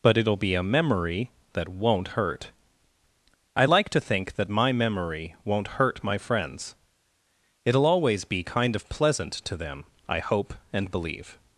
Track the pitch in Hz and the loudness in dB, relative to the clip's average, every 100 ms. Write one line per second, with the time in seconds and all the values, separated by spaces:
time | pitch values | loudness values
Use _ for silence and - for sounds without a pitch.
0 | 120 110 110 101 101 92 92 139 165 98 | 6 6 2 0 0 0 2 0 2 0
1 | 85 87 127 _ _ - 85 92 113 101 | 0 -4 -6 _ _ -8 -8 -2 0 0
2 | 98 - 92 - - _ _ _ _ _ | 0 -4 -4 -6 -14 _ _ _ _ _
3 | _ _ _ _ _ - 135 180 208 156 | _ _ _ _ _ 2 6 6 4 -2
4 | - 98 92 - 98 104 127 123 117 98 | 0 -2 -2 -4 0 2 2 2 0 0
5 | 85 80 82 - 101 104 98 - 131 - | -4 -6 -10 -10 -2 -2 -2 0 0 0
6 | 101 101 - 113 76 - - - _ _ | -4 -4 0 -2 -2 -10 -14 -16 _ _
7 | _ _ _ _ _ _ 120 131 147 180 | _ _ _ _ _ _ 2 4 4 4
8 | 143 101 - 92 - 120 123 110 - - | 2 0 -2 -6 -2 0 0 -2 -6 0
9 | 151 147 85 - - 87 78 69 - _ | 2 2 -6 -8 -8 -8 -8 -10 -16 _
10 | - 82 - 107 - - _ 101 95 95 | -6 -4 0 -2 -2 -12 _ -6 -4 -4
11 | 82 - - - _ | -6 -8 -14 -20 _